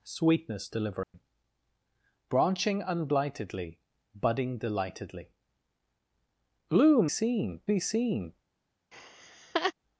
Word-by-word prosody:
Sweetness 160 - 0
delivering. 105 -4 -5 1.1
Branching 190 +3 +2
unblightedly, 140 - -3 0.4
Budding 125 +3 0
delightedly. 105 -5 -6 1.4
Bloom 235 - +7
seen 225 +7 -1
be 205 -1 +2
seen! 225 +6 -1
150 Hz, 60 wpm, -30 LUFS, -, 1.4 s, Bloom